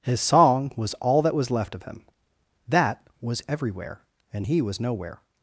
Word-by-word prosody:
His 125 -2 -1
song 140 -4 +5
was 110 -3 -4
all 130 +5 +3
that 160 0 +1
was 135 -4 -1
left 115 -4 -3
of - - -15
him. - - -16 0.6
That - - +1
was 120 0 -5
everywhere, 120 - -6 0.3
and 100 -1 -6
he 165 +2 +1
was 100 -7 -4
nowhere. 115 -8 -6
125 Hz, 175 wpm, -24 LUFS, 110-145 Hz, 0.6 s, song